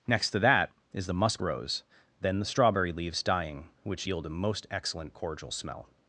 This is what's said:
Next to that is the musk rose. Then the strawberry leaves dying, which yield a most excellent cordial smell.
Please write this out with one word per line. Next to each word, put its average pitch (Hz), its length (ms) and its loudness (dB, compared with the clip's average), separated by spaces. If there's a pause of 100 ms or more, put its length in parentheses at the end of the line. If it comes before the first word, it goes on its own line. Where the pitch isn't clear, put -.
Next 117 240 2
to 107 80 2
that 107 320 6 (220)
is 92 120 -4
the 90 80 -2
musk 104 280 2
rose. 69 440 -4 (380)
Then 95 180 0
the 104 60 -2
strawberry 101 460 4
leaves 85 320 -4
dying, 80 460 -2 (140)
which 98 240 -6
yield 85 240 -4
a - 20 -6
most 92 420 -2
excellent 87 420 -8
cordial 76 380 -8
smell. - 380 -10 (200)